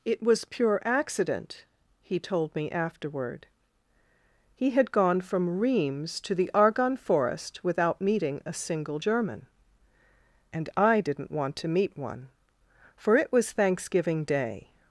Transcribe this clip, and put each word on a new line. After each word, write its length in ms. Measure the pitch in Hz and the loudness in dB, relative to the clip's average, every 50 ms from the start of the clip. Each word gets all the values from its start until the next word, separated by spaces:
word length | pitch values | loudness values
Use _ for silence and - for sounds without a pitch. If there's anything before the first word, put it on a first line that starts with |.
| _ | _
"It 200 | 226 226 - 220 | -4 -4 0 2
was 220 | 233 226 220 - | 2 2 2 0
pure 360 | _ - - 240 220 208 - - | _ -2 0 2 2 2 0 0
accident," 800 | 226 247 277 302 - - - 185 165 131 87 - _ - - _ _ _ _ _ _ _ _ | 0 0 0 -2 -2 -2 -2 -2 -2 -2 -4 -6 _ -18 -20 _ _ _ _ _ _ _ _
he 180 | _ _ 190 170 | _ _ -4 -4
told 360 | - - 202 170 160 151 _ | -2 -2 -2 -2 -2 -2 _
me 160 | 156 151 - | -6 -6 -4
afterward. 760 | - 135 165 165 - _ - 147 151 139 127 120 - - - _ _ _ _ _ _ _ _ _ _ _ _ _ _ _ _ _ _ _ _ _ _ | -2 -4 -4 -4 -6 _ -10 -8 -6 -6 -6 -6 -8 -10 -16 _ _ _ _ _ _ _ _ _ _ _ _ _ _ _ _ _ _ _ _ _ _
He 160 | _ 254 277 | _ -2 2
had 200 | 233 269 254 - | 4 4 2 4
gone 300 | - 214 190 180 180 185 | 4 4 4 4 4 2
from 380 | 180 - 202 185 180 175 175 185 | 0 0 0 0 0 0 0 0
Rheims 600 | 226 262 262 214 151 139 139 139 151 165 - - | 0 2 2 2 2 0 -2 -6 -8 -8 -10 -12
to 120 | - - 202 | -6 -4 -2
the 160 | 170 185 - - | 0 0 2 4
Argonne 440 | 202 208 220 220 - 254 254 262 | 4 4 4 4 2 0 0 -2
forest 680 | - - - 185 147 127 120 - 160 - - - - - | -4 0 2 2 2 2 0 -2 -6 -10 -14 -16 -4 -4
without 380 | 180 170 - 170 170 - _ | -2 0 2 2 0 0 _
meeting 400 | 190 196 220 208 170 139 143 - _ | 0 0 0 2 0 -2 -4 -6 _
a 80 | - 165 | -10 -10
single 460 | - - - 170 156 151 156 147 | -8 -6 -4 -4 -4 -4 -6 -6
German. 500 | 151 - 208 220 240 233 170 110 - 131 _ _ _ _ _ _ _ _ _ _ _ _ _ _ _ _ _ _ _ _ _ | -4 -2 0 0 0 0 -2 -6 -8 -14 _ _ _ _ _ _ _ _ _ _ _ _ _ _ _ _ _ _ _ _ _
"And 160 | - 160 156 - _ | -8 -8 -8 -4 _
I 240 | - 202 226 226 214 | 4 4 6 4 4
didn't 300 | 185 156 139 - - - | 2 0 -4 -4 -6 -6
want 260 | 151 151 139 135 143 | -4 -4 -4 -4 -4
to 120 | - - 165 | -4 -4 0
meet 280 | 160 185 202 - _ | 0 0 0 0 _
one; 320 | 151 139 117 - 123 131 131 _ _ _ _ _ _ _ _ _ _ - - _ | -10 -10 -10 -10 -12 -14 -20 _ _ _ _ _ _ _ _ _ _ -20 -20 _
for 220 | _ - 214 214 | _ 2 4 4
it 160 | 285 320 - | 4 4 4
was 200 | - 247 220 - | 2 2 2 2
Thanksgiving 720 | - - 208 190 185 - - - - 180 170 175 160 160 151 | 0 0 2 2 2 -2 -4 -2 -2 0 0 0 -2 -2 -2
Day. 460 | - 147 139 131 113 104 95 - _ _ _ _ _ | -2 0 0 0 -4 -6 -10 -14 _ _ _ _ _